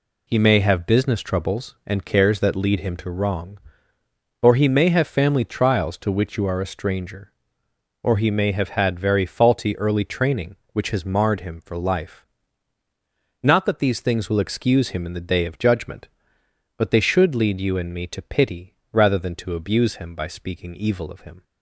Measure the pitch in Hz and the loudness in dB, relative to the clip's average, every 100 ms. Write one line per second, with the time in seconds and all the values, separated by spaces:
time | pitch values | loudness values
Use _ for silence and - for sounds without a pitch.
0 | _ _ _ 113 107 104 101 92 85 123 | _ _ _ 2 4 4 4 0 2 2
1 | 131 113 - 90 87 107 - _ - 101 | 2 -4 -2 -2 -2 -4 -8 _ -4 -4
2 | - 101 98 107 101 92 101 98 92 87 | 0 2 4 4 0 0 0 0 -2 -8
3 | 90 90 101 87 87 101 - _ _ _ | -8 -4 -2 -4 -8 -16 -20 _ _ _
4 | _ _ _ _ 120 120 143 131 175 170 | _ _ _ _ 4 6 4 4 4 2
5 | 151 - 143 139 117 - 131 120 80 - | 0 2 2 2 -2 0 2 2 -2 -4
6 | - 98 104 - 98 92 95 - 101 95 | -2 0 -2 -2 -2 -2 -6 -4 -4 -4
7 | 90 98 92 _ _ _ _ _ _ _ | -6 -14 -20 _ _ _ _ _ _ _
8 | - 107 110 104 104 98 98 - 95 87 | 0 2 2 2 0 0 -2 0 -2 0
9 | 98 98 92 - 120 113 107 101 107 104 | 0 0 0 4 4 4 -2 -2 0 0
10 | 101 - 131 127 82 - _ 110 - 101 | -2 -2 -2 -2 -6 -14 _ -6 -4 -4
11 | 90 95 107 98 87 82 _ 85 92 92 | -2 0 0 0 -6 -12 _ -6 -2 -2
12 | 78 - _ _ _ _ _ _ _ _ | -6 -18 _ _ _ _ _ _ _ _
13 | _ _ _ _ 131 175 196 175 139 117 | _ _ _ _ 2 2 0 -2 -2 -2
14 | - 117 101 104 92 - 123 131 123 90 | -2 -2 0 -2 -2 -2 2 2 0 -4
15 | 85 87 85 90 85 - 120 120 - - | -6 -8 -2 0 0 0 0 0 -4 -14
16 | - _ _ _ _ _ _ _ 110 113 | -16 _ _ _ _ _ _ _ 0 2
17 | - - 185 127 107 95 95 92 85 87 | 2 2 2 2 -2 0 -2 -2 -4 -8
18 | 90 - - - 135 87 92 _ _ 110 | -8 -10 -6 -2 -2 -4 -16 _ _ 2
19 | 104 98 90 85 - 85 85 110 117 - | 4 2 -2 -8 -8 -8 -2 0 0 -2
20 | 85 82 78 - 95 90 87 85 107 92 | -14 -10 -12 -10 -12 -10 -12 -6 -4 -4
21 | 80 85 82 73 _ _ | -8 -10 -18 -20 _ _